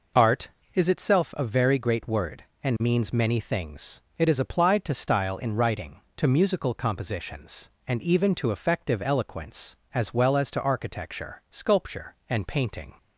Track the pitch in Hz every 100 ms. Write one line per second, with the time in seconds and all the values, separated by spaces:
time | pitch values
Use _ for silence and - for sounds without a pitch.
0 | _ 123 113 123 - _ _ - 170 185
1 | - 196 156 - 120 117 127 139 117 117
2 | - 110 82 - - _ 139 113 117 120
3 | 110 120 113 117 - 101 80 73 - -
4 | _ - 165 127 131 - 175 208 - 139
5 | - 110 95 95 120 107 117 107 76 -
6 | _ - 143 135 190 196 - - 120 92
7 | 90 92 - 69 73 - - _ - 120
8 | 175 175 202 180 120 101 - 170 - 110
9 | 110 139 - - 76 - - - _ 127
10 | 110 117 127 139 139 - 135 131 104 -
11 | 80 - - - _ - - 196 - -
12 | - _ _ 113 - 151 120 - - -
13 | _